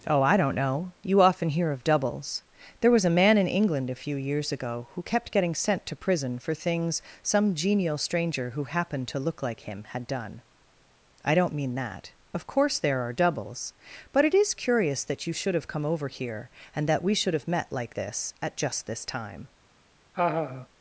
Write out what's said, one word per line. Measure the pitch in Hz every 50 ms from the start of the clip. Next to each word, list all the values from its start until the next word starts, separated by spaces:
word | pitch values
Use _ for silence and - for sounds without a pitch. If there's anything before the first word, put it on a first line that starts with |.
| -
"Oh, | - 151 139 135
I | 139 180
don't | 202 156 135 -
know. | 104 135 131 131 151 180 180 - _ -
You | 175 190 196
often | 180 185 180 - 165 165
hear | 139 170 175 156
of | 143 127 -
doubles. | 160 156 147 139 120 139 143 143 - - - _ _ _ - - - - -
There | - 240
was | 240 226 185
a | 175
man | 170 175 185 208 220
in | 208 190
England | 170 - 190 214 196 156 135 131 123
a | 127
few | - - 151 143
years | 139 135 139 143 147 143 -
ago | 147 127 - 120 117 120 120 - -
who | 180 -
kept | - - 233 - -
getting | - 208 180 170 160
sent | - - - 202 170 -
to | - 151
prison | - - - 185 156 135 123 123 123
for | - - 160
things | - - 175 170 165 170 165 165 - - - - -
some | - - - 208 208 208 180
genial | 147 160 196 208 202 185 160 151 147
stranger | - - - 170 170 170 151 139 123 123
who | 113 147 143
happened | 123 151 175 170 - - 135 127 -
to | - 139
look | 135 165 - - 139
like | 123 113 -
him | - - 101 101 107 -
had | - 127 120
done." | - 135 123 113 101 113 117 _ _ _ _ _ _ _ _ _ _ _ _ _ _ _ _ -
"I | 143 156
don't | 180 180 - -
mean | 147 139 127 123
that. | 131 127 110 95 - - - _ _ _ _ -
Of | 170 -
course | - - 277 285 285 - -
there | - 147 135 131
are | 123 120 120
doubles. | 120 175 175 151 117 98 90 123 - - - _ _ - - - - - _
But | - 277 302
it | 311 320
is | 392 415 - -
curious | - - - 240 233 202 147 139 - -
that | - 143 - -
you | 170 160
should | - - 196 180
have | 165 -
come | - - 156 147
over | 147 170 156 143
here | 135 - - 131 120 110 107 117 - _ - - - -
and | 151 151 147
that | 156 - 165
we | 185 214
should | - - 190 160
have | 151 -
met | - 175 165 - -
like | - 131 120 - -
this | - 95 101 - - - - - _
at | - 123 -
just | - - 127 - - -
this | - - - -
time. | - - 127 110 101 98 73 - - _ _ _ _ _ _ _ _ _ _ _ _ _ - 175 170 151 165 156 135 127 131 127 _ _ _